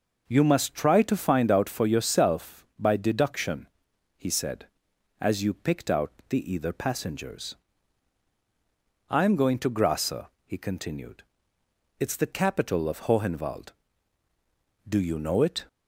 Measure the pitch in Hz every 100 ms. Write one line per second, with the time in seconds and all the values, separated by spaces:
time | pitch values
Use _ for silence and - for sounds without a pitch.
0 | _ _ _ 123 151 139 - - 151 190
1 | 220 202 - 131 113 101 101 - 110 113
2 | - - 113 80 - - _ - 107 107
3 | 107 110 143 - - 71 - _ _ _
4 | _ _ 90 - 76 64 - _ _ _
5 | _ _ 98 104 101 95 - 175 - 78
6 | 76 _ _ 135 - 90 78 - 131 127
7 | 90 69 65 50 - - _ _ _ _
8 | _ _ _ _ _ _ _ _ _ _
9 | _ 139 196 180 131 127 135 110 98 76
10 | - 62 - _ _ 92 - 92 - 73
11 | 60 - _ _ _ _ _ _ _ _
12 | 135 - 147 - 190 - - 90 78 76
13 | - 113 104 80 73 50 - _ _ _
14 | _ _ _ _ _ _ _ _ - 104
15 | 87 80 78 95 160 - - _